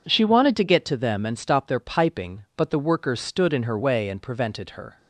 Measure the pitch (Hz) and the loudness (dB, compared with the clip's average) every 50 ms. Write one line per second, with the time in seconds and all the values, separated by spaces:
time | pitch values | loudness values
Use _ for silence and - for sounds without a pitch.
0 | _ - - - 220 214 226 240 269 285 220 - 196 175 185 156 - - 151 117 | _ -2 2 2 4 4 6 6 6 4 2 2 2 4 4 2 4 0 -4 -2
1 | 123 117 107 101 107 110 117 - - - 147 135 - - 135 120 _ - - 170 | 0 0 0 0 -2 -4 -4 -6 0 2 2 2 2 0 -4 -4 _ -2 0 0
2 | 165 165 _ - 90 87 92 107 - _ _ - 160 - - 151 139 160 165 156 | 0 0 _ -4 -10 -8 -12 -14 -18 _ _ -4 -2 0 0 -2 0 0 -2 0
3 | - 143 123 117 - - - - 185 170 151 131 113 117 113 104 120 139 127 113 | 0 -4 -4 -4 -6 -6 -2 0 0 2 2 0 -2 -2 -2 -2 0 0 0 0
4 | 104 98 98 98 - - 123 113 123 110 101 - 95 - - - - 110 - _ | 0 -2 -6 -8 -8 -10 -4 -4 -4 -4 -4 -8 -12 -12 -14 -14 -16 -16 -18 _
5 | _ | _